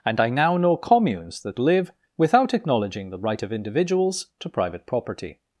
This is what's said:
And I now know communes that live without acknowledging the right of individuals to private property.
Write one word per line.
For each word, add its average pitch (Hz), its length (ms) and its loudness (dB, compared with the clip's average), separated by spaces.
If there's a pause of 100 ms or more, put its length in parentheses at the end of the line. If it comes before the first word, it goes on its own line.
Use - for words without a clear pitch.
And 113 140 0
I 117 100 4
now 151 280 2
know 175 200 4
communes 120 640 0
that 104 180 -8
live 175 320 2 (260)
without 240 360 4
acknowledging 104 560 -2
the 92 100 -10
right 107 240 -2
of 104 100 -6
individuals 180 720 -2 (120)
to 180 100 -12
private 87 380 -4
property. 101 540 -6 (180)